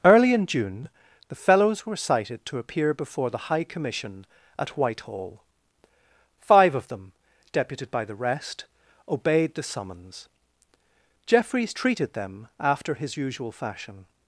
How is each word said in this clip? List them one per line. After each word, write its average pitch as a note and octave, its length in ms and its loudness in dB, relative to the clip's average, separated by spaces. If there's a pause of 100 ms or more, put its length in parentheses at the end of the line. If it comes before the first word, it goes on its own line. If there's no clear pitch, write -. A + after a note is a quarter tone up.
Early A#3 300 8
in G#3 140 0
June A2 420 -4 (400)
the - 60 -14
Fellows G3+ 500 4
were A3 100 -6
cited A#2+ 500 -2
to - 120 -8
appear D3+ 360 -2
before C#3 360 -4
the A2+ 160 -8
High D#3+ 180 -2
Commission A2 640 -8 (320)
at - 200 -6
Whitehall. G#2+ 640 -6 (920)
Five F#3+ 380 6
of B2+ 140 -4
them, F#2+ 260 -14 (400)
deputed C3+ 380 -4
by A#2 140 -4
the G#2 100 -12
rest, B2 500 -6 (420)
obeyed D#3 480 0
the D3 80 -8
summons. F#2 640 -12 (1000)
Jeffreys A#3 460 2
treated A3 420 -2
them G2+ 340 -10 (120)
after C#3+ 360 0
his C3 220 -8
usual C3 340 -6
fashion. G2+ 560 -12 (200)